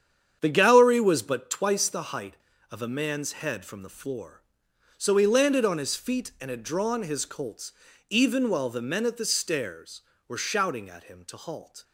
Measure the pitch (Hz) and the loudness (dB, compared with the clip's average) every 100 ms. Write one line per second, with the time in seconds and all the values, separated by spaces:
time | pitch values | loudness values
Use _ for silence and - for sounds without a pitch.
0 | _ _ _ _ 156 151 202 247 247 240 | _ _ _ _ 0 4 8 10 10 6
1 | 202 147 113 123 - - 196 202 - 185 | 4 2 0 -6 -4 -4 -2 0 -2 -4
2 | 151 131 101 _ _ _ _ 107 117 135 | -6 -8 -10 _ _ _ _ -10 -6 -4
3 | 151 147 143 - 156 110 - 104 95 - | -4 -4 -8 -6 -6 -6 -10 -16 -16 -12
4 | 139 123 82 - _ _ _ _ _ _ | -10 -10 -12 -20 _ _ _ _ _ _
5 | - 202 202 254 285 277 214 160 139 - | 2 4 4 4 4 2 0 0 -4 -6
6 | - 254 - _ 131 123 110 170 220 233 | -4 -6 -6 _ -10 -10 -6 -4 -2 -4
7 | 175 139 - - 127 - - _ - _ | -4 -6 -6 -8 -10 -10 -18 _ -20 _
8 | _ 214 262 254 247 165 127 117 120 185 | _ 2 2 2 0 0 -2 -4 -4 -2
9 | 233 233 214 - - 151 104 82 82 - | -2 -4 -2 -2 -2 -4 -4 -10 -18 -20
10 | _ _ _ 120 - 208 190 127 95 87 | _ _ _ -8 -4 -2 -2 -4 -12 -18
11 | - 90 90 117 - 135 - - _ | -20 -20 -18 -16 -12 -12 -14 -20 _